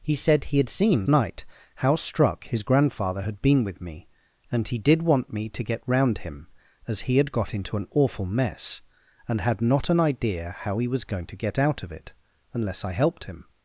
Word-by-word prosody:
He 150 Hz, 0 st, -1 dB
said 150 Hz, 0 st, +4 dB
he 140 Hz, -, -2 dB
had 140 Hz, -4 st, +3 dB
seen 190 Hz, -, +4 dB
night 145 Hz, -6 st, +1 dB, 0.3 s
how -, -, +2 dB
struck -, -, +3 dB
his 115 Hz, -2 st, -1 dB
Grandfather 105 Hz, -7 st, +1 dB
had 105 Hz, 0 st, -7 dB
been 140 Hz, -2 st, +4 dB
with 95 Hz, -3 st, -8 dB
me, 85 Hz, -1 st, -13 dB, 0.4 s
and 115 Hz, -3 st, -1 dB
he 120 Hz, -, -3 dB
did 155 Hz, +9 st, +4 dB
want 150 Hz, -9 st, +1 dB
me 110 Hz, +1 st, -5 dB
to 120 Hz, -, -5 dB
get 115 Hz, +1 st, -5 dB
round 125 Hz, -3 st, +2 dB
him, 75 Hz, -2 st, -13 dB, 0.4 s
as 110 Hz, -5 st, +2 dB
he 130 Hz, 0 st, -1 dB
had 140 Hz, 0 st, +3 dB
got 115 Hz, -4 st, -3 dB
into 95 Hz, +1 st, -5 dB
an 100 Hz, -, -6 dB
awful 135 Hz, -8 st, +1 dB
mess, 115 Hz, +6 st, -1 dB, 0.5 s
and 115 Hz, -2 st, -1 dB
had 115 Hz, -4 st, -1 dB
not 130 Hz, +6 st, +1 dB
an 170 Hz, -1 st, +4 dB
idea 110 Hz, -, -2 dB
how 105 Hz, 0 st, -5 dB
he 120 Hz, -, -1 dB
was 125 Hz, -3 st, -1 dB
going 95 Hz, -5 st, -6 dB
to -, -, -13 dB
get 105 Hz, +1 st, -4 dB
out 140 Hz, -2 st, +1 dB
of 95 Hz, -, -10 dB
it, 80 Hz, -, -14 dB, 0.4 s
unless 105 Hz, -6 st, 0 dB
I 95 Hz, -2 st, -5 dB
helped -, -, 0 dB
him. -, -, -15 dB
115 Hz, 215 wpm, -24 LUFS, 100-140 Hz, 0.5 s, said